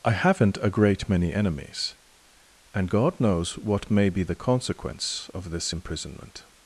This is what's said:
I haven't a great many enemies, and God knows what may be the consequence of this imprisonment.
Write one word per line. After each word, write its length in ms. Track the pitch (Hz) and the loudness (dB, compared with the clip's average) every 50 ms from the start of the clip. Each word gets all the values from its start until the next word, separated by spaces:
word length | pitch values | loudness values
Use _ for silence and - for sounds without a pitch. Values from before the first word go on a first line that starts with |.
| - | 2
I 80 | 110 | 2
haven't 460 | 113 - - - 190 - 113 101 95 - - | 0 4 4 2 4 6 4 2 2 2 -2
a 80 | 104 | 0
great 360 | - 107 107 101 98 - - - | 4 6 6 6 6 2 0 0
many 220 | 98 87 87 85 | 2 2 2 0
enemies, 680 | - 101 104 95 78 69 - - - - - - - _ _ _ _ _ _ _ _ _ _ _ _ _ _ - - | 0 0 0 0 -2 -4 -8 -12 -10 -8 -8 -8 -10 _ _ _ _ _ _ _ _ _ _ _ _ _ _ -6 -4
and 160 | 101 92 87 | -2 -2 2
God 300 | 107 104 123 170 - - | 2 2 2 2 2 2
knows 380 | 127 107 92 85 87 - - | 2 2 2 2 0 -4 -6
what 340 | - - 107 101 98 - - | -6 -2 -2 -2 -2 0 2
may 180 | 107 101 101 98 | 2 4 4 2
be 140 | 87 98 90 | 2 0 -2
the 120 | 80 85 | -2 -4
consequence 920 | - - - 127 127 - - - - - - - - - - - - - - - | -4 0 0 0 0 0 -4 -8 -6 -8 -12 -8 -8 -8 -8 -8 -10 -12 -12 -12
of 180 | 92 95 87 | -12 -10 -8
this 220 | 82 87 - - | -8 -6 -6 -6
imprisonment. 760 | 90 80 - - 82 76 - 73 67 - - - - - - - _ _ _ | -6 -8 -8 -8 -10 -8 -10 -12 -14 -16 -18 -18 -20 -20 -20 -20 _ _ _